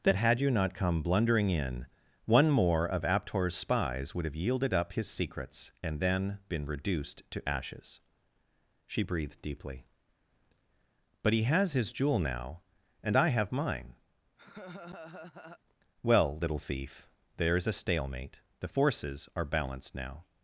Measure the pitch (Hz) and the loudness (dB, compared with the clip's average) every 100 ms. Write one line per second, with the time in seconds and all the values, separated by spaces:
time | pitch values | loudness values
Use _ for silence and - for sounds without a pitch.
0 | - 92 117 120 139 120 95 - 92 82 | 4 4 4 4 4 4 2 2 2 2
1 | 78 92 117 113 101 85 67 62 60 _ | 4 4 4 4 4 2 0 -4 -8 _
2 | _ _ - 117 156 139 87 80 85 92 | _ _ 4 6 6 6 6 4 2 0
3 | 78 101 - 98 90 - - 120 73 62 | 0 -2 0 -2 0 -2 -2 -2 -2 -4
4 | 69 87 78 76 95 127 131 92 85 - | -4 -4 -4 -2 -2 0 0 0 0 -2
5 | 110 - 90 - 65 - - _ 82 76 | -2 -2 -4 -4 -8 -10 -12 _ -6 0
6 | 92 95 98 101 _ 80 73 73 101 82 | 2 2 -2 -6 _ -4 -4 -4 -2 -2
7 | 71 - - - - 69 - - - - | -2 -10 -10 -8 -4 -4 -6 -8 -8 -8
8 | _ _ _ _ _ _ _ _ _ - | _ _ _ _ _ _ _ _ _ -4
9 | 90 87 73 - 76 69 71 65 - _ | -2 -2 -4 -8 -10 -8 -10 -12 -16 _
10 | _ _ _ _ _ _ _ _ _ _ | _ _ _ _ _ _ _ _ _ _
11 | _ _ 107 113 110 165 196 139 110 - | _ _ 2 2 4 2 2 0 -2 -2
12 | 143 120 73 60 62 80 _ _ _ _ | 0 2 0 -2 -8 -12 _ _ _ _
13 | 110 117 160 120 104 127 156 65 60 62 | 0 2 2 0 -2 -2 -4 -6 -10 -20
14 | _ _ _ _ - 208 185 180 175 180 | _ _ _ _ -20 -16 -14 -14 -14 -16
15 | 160 170 170 - 165 170 _ _ _ _ | -16 -16 -18 -18 -20 -20 _ _ _ _
16 | 113 113 76 78 82 76 - 67 67 - | 4 6 6 0 -2 -2 -4 -6 -6 -12
17 | - _ _ - 85 87 110 101 - 85 | -20 _ _ -2 0 2 0 -2 0 -2
18 | 69 64 64 - _ _ - - 143 - | -2 -6 -10 -16 _ _ -6 0 0 0
19 | 71 69 - - 78 80 67 65 - 67 | -6 -6 -6 -6 -2 -2 -2 -6 -10 -10
20 | 65 78 - _ | -10 -12 -18 _